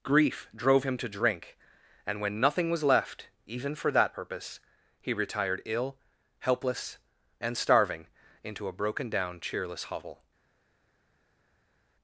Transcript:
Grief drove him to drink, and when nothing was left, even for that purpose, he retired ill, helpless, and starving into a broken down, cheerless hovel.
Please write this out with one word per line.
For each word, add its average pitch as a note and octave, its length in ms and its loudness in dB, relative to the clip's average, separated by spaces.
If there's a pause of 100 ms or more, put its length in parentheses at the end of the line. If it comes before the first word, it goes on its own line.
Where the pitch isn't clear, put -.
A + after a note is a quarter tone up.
Grief D3 520 2
drove C3 280 4
him C3 140 -2
to A#2+ 120 -6
drink, G2+ 480 -2 (500)
and G#2 140 -4
when G#2 180 -2
nothing D#3 320 2
was D#3+ 120 -2
left, C3+ 460 2 (160)
even B2+ 300 -6
for D3 160 -2
that A#2+ 240 4
purpose, - 480 -10 (400)
he B2 120 -4
retired G2 520 -2
ill, B2 340 -4 (400)
helpless, - 600 -2 (420)
and A#2 180 -4
starving F2+ 480 4 (380)
into G#2+ 240 -6
a F#2 60 -4
broken G#2+ 360 -2
down, F2+ 320 -2
cheerless F2+ 440 -6
hovel. E2 420 -8 (1800)